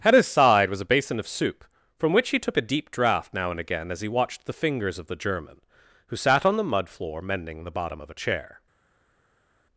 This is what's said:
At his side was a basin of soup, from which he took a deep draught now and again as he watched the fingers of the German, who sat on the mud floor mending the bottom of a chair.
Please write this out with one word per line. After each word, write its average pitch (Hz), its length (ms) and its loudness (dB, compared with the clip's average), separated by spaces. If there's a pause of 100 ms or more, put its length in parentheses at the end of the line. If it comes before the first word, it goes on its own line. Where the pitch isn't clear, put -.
At 233 120 6
his 247 120 8
side 107 440 6
was 98 100 -6
a 98 40 -6
basin 131 340 0
of 101 80 -8
soup, - 360 -4 (360)
from 160 120 0
which 196 180 2
he 269 100 -2
took - 180 -4
a 143 40 0
deep 127 280 -6
draught 113 440 0
now 92 180 -2
and 85 80 -6
again 85 320 -6
as 87 100 -6
he 107 60 -6
watched 120 380 -4
the 131 80 -8
fingers 110 440 -4
of 87 100 -14
the 90 80 -8
German, 82 440 -8 (480)
who - 80 -10
sat 135 300 2
on 196 120 2
the 220 60 -4
mud 101 260 -2
floor 80 320 -10
mending 82 440 -8
the 87 60 -12
bottom 82 300 -8
of 73 100 -16
a 80 60 -18
chair. - 460 -6 (1160)